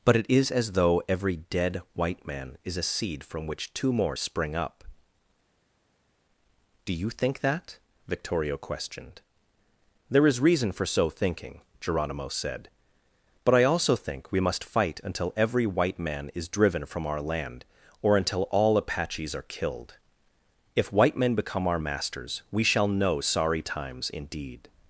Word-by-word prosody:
But 120 - +7
it 115 - +3
is 135 +1 +5
as 120 -4 0
though 85 -2 +4
every 95 -1 0
dead 90 0 -1
white 85 +1 -3
man 70 -4 -9
is - - -5
a - - -4
seed - - -1
from 80 -1 -8
which 75 -1 -6
two 130 -1 +1
more 120 - 0
spring 80 -1 -3
up." 85 - -5 2.0
"Do 95 - -2
you 95 +7 -3
think 130 +3 -1
that?" 145 +5 -2 0.3
Victorio 75 -2 -2
questioned. - - -9 0.9
"There 140 +3 +8
is 125 -4 +3
reason 145 - +5
for - - -3
so - - +2
thinking," - - -4 0.2
Geronimo 70 -2 -2
said. - - -5 0.7
"But 125 - +7
I 125 - +8
also 160 -2 +5
think 75 - -9
we 95 - +2
must 90 -1 0
fight - - 0
until 85 - -4
every 115 +2 +3
white 95 -2 0
man 75 -4 -5
is 85 -1 -5
driven 105 0 +3
from 80 -3 -6
our 75 0 -3
land 75 -6 -5 0.4
or 105 -1 +6
until 95 -1 +2
all 105 +2 +5
Apaches 80 -6 -3
are - - -9
killed. - - -6 0.8
If - - +1
white - - +6
men 125 -2 +2
become 95 -3 -2
our 85 -1 +1
masters 70 -4 -4
we 110 +2 +1
shall 110 -2 +5
know 100 -7 +1
sorry 80 +2 +2
times 70 -5 -5
indeed. 70 -4 -10
90 Hz, 160 wpm, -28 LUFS, 75-110 Hz, 2.0 s, There